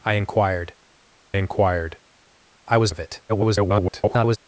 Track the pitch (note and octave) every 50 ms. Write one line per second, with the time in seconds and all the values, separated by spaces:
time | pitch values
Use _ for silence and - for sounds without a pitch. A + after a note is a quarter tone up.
0 | - A2+ G#2+ G#2 G2+ - - G#2+ G2+ F#2+ F#2 F2 E2+ - - _ _ _ _ _
1 | _ _ _ _ _ _ - G2 F#2+ F2+ - - G2+ F#2 F2+ F2 E2 E2 - -
2 | _ _ _ _ _ _ _ _ _ _ _ _ _ - A#2 A#2 A2+ G2+ E2+ E2+
3 | E2 - - - _ - A2 G2+ A2+ A2+ G#2 G2+ G2+ F2+ G2 G#2+ F#2 F#2 - -
4 | - - - A#2+ A2+ A2+ A2+ - _